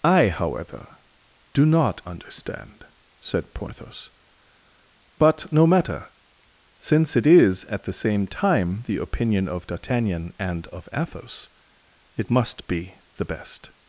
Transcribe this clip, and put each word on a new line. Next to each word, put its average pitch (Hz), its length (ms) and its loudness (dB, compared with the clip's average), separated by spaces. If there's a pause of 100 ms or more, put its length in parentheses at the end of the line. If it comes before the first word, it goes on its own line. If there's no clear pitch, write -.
"I, 165 260 4
however, 76 680 -6 (560)
do 139 120 4
not 156 400 2
understand," - 800 -12 (340)
said - 340 -4
Porthos. - 580 -12 (1040)
"But - 340 2
no 156 160 6
matter; 165 420 0 (720)
since 156 360 2
it 123 120 2
is 127 380 6
at - 180 -6
the 95 100 -6
same 104 340 0
time 107 560 0
the 107 140 -4
opinion 101 500 0
of 87 200 -8
D'Artagnan 101 720 -4
and 87 280 -4
of - 240 -14
Athos, - 580 -8 (680)
it - 140 -4
must 120 380 0
be 90 260 -6 (220)
the 90 100 -4
best." - 460 -12 (160)